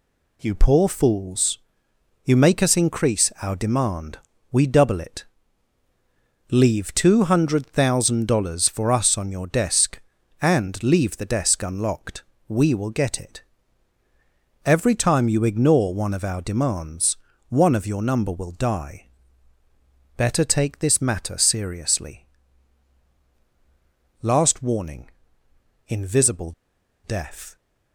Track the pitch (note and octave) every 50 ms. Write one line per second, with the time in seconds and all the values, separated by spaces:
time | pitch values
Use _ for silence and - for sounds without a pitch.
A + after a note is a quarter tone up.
0 | _ _ _ _ _ _ _ _ - A2 G2+ - - B2+ C#3 D#3 F#3+ F#3 - -
1 | D3+ B2 G#2+ G2 G2 F#2 F#2 - - - - _ _ _ _ _ _ _ _ _
2 | _ _ _ _ _ - B2+ B2+ C#3 E3 F#3 - F#3+ E3+ - F3+ E3+ D#3+ - -
3 | - C#3 A2 - - - - - - G2 G2 F#2 A2 G#2+ A#2 C3+ C3 A2 F2+ E2
4 | D#2+ D#2 D2 - _ _ _ _ _ _ B2 B2+ D3 C3+ B2 D3 C#3+ A2+ G#2 E2+
5 | E2 - _ - - _ _ _ _ _ _ _ _ _ _ _ _ _ _ _
6 | _ _ _ _ _ _ _ _ _ _ A#2 B2 C3 B2 A2 G#2 F#2+ - - -
7 | - F3 G#3 A#3 G#3 D#3+ F#3 F3 E3 C#3+ D3+ D3+ C3+ _ - - C#3 C3 B2+ B2+
8 | A#2+ - A#2+ A#2 A2 G#2+ A#2+ G#2+ G2 F2+ E2 F2 - - - - A2 A2+ B2 A#2+
9 | G2+ - - G#2+ G2 G2 G2 F#2 F#2 F2 - B2+ G#2 F2 - - - - - -
10 | - _ _ _ _ _ _ _ - D#3+ F3+ C3+ G2+ F#2+ F#2 - - B2 E3 F3+
11 | C3+ G2 - - G#2 F#2+ A#2+ G#2+ F2+ - - - - F#2 F#2 G2 G#2+ A2 F#2 -
12 | _ - - - _ _ _ _ _ _ A2 A#2 C#3+ D#3+ B2+ F#2+ G2+ A2+ A2 -
13 | C#3+ B2 - - - - _ - _ _ _ _ _ _ _ _ _ _ _ _
14 | _ _ _ _ _ _ _ _ _ _ _ _ _ C#3+ D3+ E3+ - A#3+ A#3 -
15 | - F3+ D#3 C3+ A#2+ A2+ A2 A2 A2 A#2 G2+ A2 B2 D3+ D#3+ C3+ G#2 F2+ F2+ G2+
16 | G#2 G#2 G2 F#2 F#2+ G2 F#2 F2+ F2+ G#2+ G2+ A#2 C#3 C3+ G#2 F2 D#2+ D#2 D#2+ D#2+
17 | - - - - _ _ _ _ _ _ A#2+ C3 F3 F3+ C3 G#2+ G2 G#2 G#2 G2
18 | G#2+ B2 C3 B2 G#2 F#2+ F2 F2 F#2+ F2 E2+ - B2+ A#2+ A2 F2 D2 C#2+ C#2+ -
19 | _ _ _ _ _ _ _ _ _ _ _ _ _ _ _ _ _ _ _ _
20 | _ _ _ - A#2+ A#2 - - D#3 - - D3 C#3+ C#3+ - _ - D3+ - -
21 | C3 B2+ A2 F2+ - - F#2+ F2 - - - A2 G#2 F#2 F2 F2 D2+ - - -
22 | - D2+ - - _ _ _ _ _ _ _ _ _ _ _ _ _ _ _ _
23 | _ _ _ _ _ _ _ _ _ _ _ _ _ _ _ _ _ _ _ _
24 | _ _ _ _ - A2+ A#2+ D3 E3 D3+ - - B2+ B2 A#2 G#2+ F#2 D#2 C#2+ B1+
25 | B1 - _ _ _ _ _ _ _ _ _ _ _ _ _ _ _ _ A#2 G#2
26 | G2 F2+ G2 C3+ C3 B2 G2 F2 F2+ E2 E2 _ _ _ _ _ _ _ _ _
27 | _ - A2+ F#2+ D2+ - - - - - - _ _ _ _ _ _ _